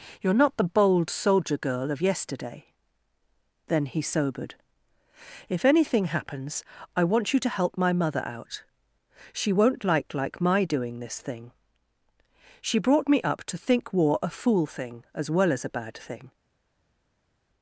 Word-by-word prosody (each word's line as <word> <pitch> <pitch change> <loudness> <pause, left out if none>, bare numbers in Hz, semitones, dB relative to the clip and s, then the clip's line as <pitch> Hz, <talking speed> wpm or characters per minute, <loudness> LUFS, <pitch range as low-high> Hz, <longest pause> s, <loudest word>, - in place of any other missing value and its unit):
"You're 190 -1 +2
not 280 +5 +4
the - - +3
bold 180 -2 +3
soldier 190 -7 +1
girl 130 0 -3
of 145 - -5
yesterday!" 190 -1 -3 0.9
Then 155 -3 +1
he 155 +4 -4
sobered. 145 -3 -3 0.9
"If 180 -2 -4
anything 270 - +5
happens, 150 -4 -5 0.3
I 180 - +3
want 215 +7 +1
you 270 - +5
to 250 - -1
help 185 -7 -2
my 180 -1 +2
mother 170 -3 -1
out. - - -10 0.7
She 205 - -1
won't 220 +5 +3
like 160 -7 0
like 135 +5 -4
my 185 +3 +3
doing 125 -7 -4
this 120 -2 -8
thing. 120 -3 -10 1.1
She 225 - +1
brought 280 +5 +3
me 285 -3 +5
up - - -2
to 175 - -5
think 245 +4 0
war 155 -5 +3
a 180 - -1
fool 205 -8 +1
thing 120 -5 -11
as 155 -1 -6
well 180 +2 +3
as 125 - -3
a - - -5
bad 115 -2 -8
thing. - - -13
175 Hz, 155 wpm, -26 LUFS, 145-205 Hz, 1.1 s, anything